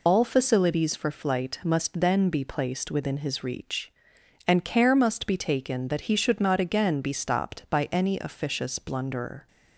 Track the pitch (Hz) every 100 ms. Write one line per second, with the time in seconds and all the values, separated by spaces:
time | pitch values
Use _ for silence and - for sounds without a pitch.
0 | 170 196 240 262 254 208 180 165 160 -
1 | 151 - 147 127 131 - 170 165 - 170
2 | 180 196 190 156 135 - 127 131 - 147
3 | 139 139 143 - 131 - - - - _
4 | _ _ _ _ - 180 - 233 247 269
5 | 240 - - 185 - 139 131 127 127 147
6 | - 214 - 214 196 185 180 208 208 147
7 | 139 139 - 123 - - - 147 147 180
8 | 190 196 147 - 143 - 131 - - 135
9 | 131 127 123 135 _ _ _